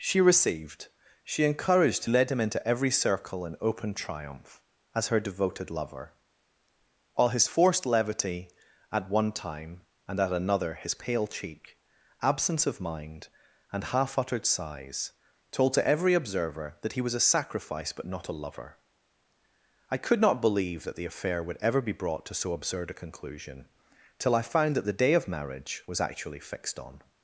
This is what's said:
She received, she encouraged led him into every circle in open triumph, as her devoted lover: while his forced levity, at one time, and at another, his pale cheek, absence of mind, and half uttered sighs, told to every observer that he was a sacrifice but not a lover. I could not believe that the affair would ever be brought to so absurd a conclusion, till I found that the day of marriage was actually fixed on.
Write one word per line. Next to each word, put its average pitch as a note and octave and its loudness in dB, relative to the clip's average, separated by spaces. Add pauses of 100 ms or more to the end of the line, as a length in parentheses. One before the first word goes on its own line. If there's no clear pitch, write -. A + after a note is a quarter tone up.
She - 2
received, G#2+ 4 (360)
she - 0
encouraged D3+ 4
led B2 4
him B2+ 0
into G#2+ 0
every B2 2
circle F#2+ 0
in E2 -8
open G#2+ -2
triumph, D2 -10 (320)
as A2 0
her A2+ 4
devoted F#2+ -2
lover: C#2+ -6 (1000)
while B2 6
his A#2+ 2
forced F3 4
levity, G#2 0 (440)
at G2 -2
one G#2+ 4
time, E2 -8 (240)
and G2 -2
at F#2 4
another, F2+ 0
his - -8
pale A#2 -2
cheek, - -12 (440)
absence D3 0
of - -2
mind, D#2 -6 (460)
and G2+ -2
half C3 2
uttered A#2+ -2
sighs, C#2 -6 (360)
told C3 2
to - 4
every E3+ 4
observer E2+ -2
that G#2+ -2
he B2+ -2
was A#2+ -2
a A#2 2
sacrifice G2+ -2
but - -10
not F2+ -6
a D#2+ -6
lover. C#2+ -10 (1120)
I C3+ 0
could A3 2
not F3 4
believe G2 2
that F2 -6
the E2+ -6
affair F2 -2
would E2+ -6
ever A#2+ 2
be G#2+ -4
brought E2+ -4
to - -12
so - -4
absurd E2+ -6
a - -14
conclusion, C#2+ -12 (520)
till A#2+ 4
I A#2 2
found D#3 2
that B2+ 0
the G2 0
day C3+ 6
of E3+ 2
marriage C#2+ -6
was F2 -2
actually D2+ -6
fixed - -10
on. C#2 -14 (240)